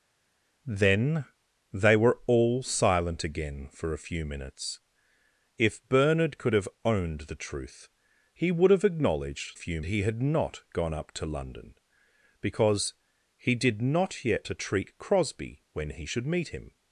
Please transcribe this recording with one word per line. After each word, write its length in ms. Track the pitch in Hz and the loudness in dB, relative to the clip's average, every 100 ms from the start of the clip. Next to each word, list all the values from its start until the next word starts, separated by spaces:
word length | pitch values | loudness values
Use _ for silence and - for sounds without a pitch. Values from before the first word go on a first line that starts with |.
| _ _ _ _ _ _ | _ _ _ _ _ _
Then 600 | 131 98 101 98 127 160 131 _ _ _ _ | -8 2 4 4 2 0 -6 _ _ _ _
they 240 | 98 104 110 | 2 6 6
were 240 | 117 - - | 6 2 2
all 360 | 120 117 127 | 4 4 0
silent 600 | 131 - 110 90 87 85 | -4 0 4 4 0 -4
again 440 | 85 78 73 71 73 | -6 -6 -6 -8 -14
for 220 | - 80 | -8 -6
a 60 | 78 | -6
few 260 | - 85 | -6 -6
minutes. 540 | 76 69 67 - - - _ _ _ _ _ _ _ - | -6 -8 -12 -12 -12 -12 _ _ _ _ _ _ _ 0
If 300 | 110 - _ | 0 0 _
Bernard 500 | 131 147 160 160 - | 4 4 2 0 -2
could 140 | 127 | 0
have 160 | 104 95 _ | 0 0 _
owned 360 | 113 107 87 76 | 0 0 -2 -6
the 140 | 73 | -10
truth, 540 | 78 - 71 65 - - _ _ _ _ | -14 -10 -10 -10 -16 -20 _ _ _ _
he 180 | _ 170 | _ -2
would 200 | 170 190 | 4 6
have 140 | 196 | 6
acknowledged 760 | 208 165 123 76 71 71 - | 4 2 0 0 -4 -8 -14
few 260 | - - 82 | -12 -6 -4
he 180 | 78 104 | -2 -2
had 180 | 101 113 | -2 -2
not 420 | 139 156 87 - _ | -2 0 -2 -8 _
gone 200 | - 82 | -4 -2
up 180 | 76 - | -4 -8
to 120 | - | -8
London, 500 | 80 73 65 60 55 _ _ _ _ _ _ _ | -6 -6 -8 -14 -18 _ _ _ _ _ _ _
because 520 | 104 - 110 101 - _ _ _ _ _ | -6 2 2 2 -2 _ _ _ _ _
he 180 | - | -2
did 260 | 120 127 107 | 2 0 0
not 420 | 127 160 190 - | 0 0 -2 -4
yet 240 | 120 92 | -2 -2
to 120 | - | -2
treat 440 | 95 - 101 92 _ | -10 -2 -2 -2 _
Crosbie 640 | - 196 156 - 65 58 _ | 0 2 2 -6 -14 -14 _
when 180 | - 76 | -8 -8
he 160 | 80 76 | -8 -6
should 200 | 120 127 | -6 -4
meet 240 | 175 - | -4 -6
him. 220 | 67 57 _ _ | -10 -14 _ _